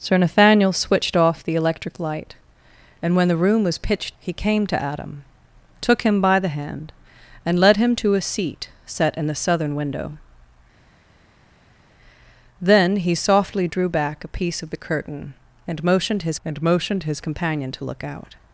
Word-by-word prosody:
Sir 185 - +2
Nathaniel 195 +2 +6
switched 190 +2 0
off 165 -1 +3
the 165 - -3
electric 165 +1 -2
light, 155 -2 -6 0.7
and 170 +1 +1
when 180 -1 +4
the 175 -1 +2
room 205 +6 +3
was 170 -4 -1
pitch 210 -2 -4
he 180 - -8
came 210 +1 0
to 180 - -2
Adam, 145 0 -8 0.6
took 240 0 +2
him 210 -4 +2
by 190 0 +5
the 190 -1 -2
hand, 150 0 -9 0.5
and 170 +1 0
led 205 +3 +7
him 240 +2 +3
to 210 -3 0
a 195 - +2
seat 180 - -5 0.2
set 155 -2 -1
in 155 -2 -3
the 150 - -3
southern 155 -1 -1
window. 145 0 -6 2.5
Then 195 0 +5
he 175 -3 0
softly 195 0 +2
drew 180 +2 -2
back 150 -2 -3
a 165 - -12
piece 175 -3 -3
of 160 - -12
the - - -8
curtain 145 -3 -7 0.3
and 165 -1 -7
motioned 190 +3 +1
his 160 -2 -3
and 155 -1 -7
motioned 175 +3 0
his 150 -1 -5
companion 155 -4 -4
to - - -9
look - - -9
out. - - -12
175 Hz, 170 wpm, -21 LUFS, 155-195 Hz, 2.5 s, led